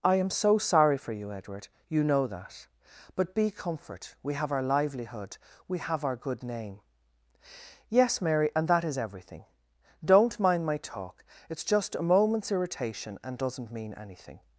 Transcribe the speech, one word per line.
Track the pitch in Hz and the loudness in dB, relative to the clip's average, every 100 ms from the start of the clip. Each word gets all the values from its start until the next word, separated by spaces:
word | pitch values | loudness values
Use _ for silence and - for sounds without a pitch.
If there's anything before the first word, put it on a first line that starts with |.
"I | 185 | 4
am | 190 185 | 2 0
so | - 208 214 | 2 4 4
sorry | - 165 151 139 | 4 6 6 4
for | - | -4
you, | 107 104 | -6 -6
Edward, | 101 98 98 - _ _ | -8 -10 -12 -14 _ _
you | 156 | 0
know | 147 139 127 | 2 2 0
that; | 92 95 - - _ _ - - - | -6 -12 -18 -20 _ _ -20 -10 -4
but | - | -2
be | - 214 | 0 -2
comfort; | - 180 160 - 98 - - | -2 -6 -6 -10 -14 -14 -8
we | 139 | -6
have | 143 147 | -4 -2
our | 139 | 0
livelihood; | 131 139 147 135 117 117 98 - - - - | 2 2 2 -4 -8 -10 -10 -14 -20 -20 -8
we | 180 | -6
have | - 156 139 | -2 -2 -2
our | 123 | -4
good | 139 120 | -4 -6
name" | 123 120 107 98 _ _ _ _ _ _ - - - - _ | -6 -8 -8 -12 _ _ _ _ _ _ -20 -20 -20 -20 _
"Yes, | 233 254 - | 4 4 2
Mary, | 170 156 151 160 | 0 2 2 2
and | 160 | 2
that | 175 | 2
is | 165 135 | 2 -4
everything. | 110 95 - 78 - _ _ _ _ _ | -6 -8 -14 -18 -18 _ _ _ _ _
Don't | 156 190 233 - | 6 6 6 2
mind | 196 175 | 2 2
my | 160 151 | 0 -4
talk | - 107 90 - _ - _ | -6 -10 -10 -14 _ -20 _
it's | 160 | -10
just | - 208 - - | 0 0 0 -4
a | |
moment's | 170 185 214 220 - | 4 4 4 0 -2
irritation | 190 180 - 117 107 110 101 | -2 -2 -4 -6 -6 -10 -10
and | 131 127 | -8 -4
doesn't | 131 127 113 | -4 -4 -10
mean | 113 110 | -8 -8
anything. | - 104 90 - 73 _ | -10 -12 -14 -16 -18 _